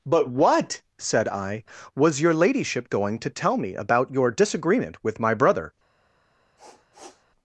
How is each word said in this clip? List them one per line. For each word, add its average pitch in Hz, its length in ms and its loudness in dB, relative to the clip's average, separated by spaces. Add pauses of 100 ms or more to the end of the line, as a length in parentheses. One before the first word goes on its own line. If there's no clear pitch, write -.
"But 143 280 0
what," 175 500 2 (160)
said 113 300 -2
I, 101 360 -6 (320)
"was 139 260 2
your 165 120 4
ladyship 170 560 0
going 104 300 -2
to - 100 -8
tell 208 280 -2
me 104 180 -6
about 120 340 0
your 127 220 2
disagreement 165 720 -2
with 110 160 -4
my 113 140 2
brother?" 110 400 0 (1700)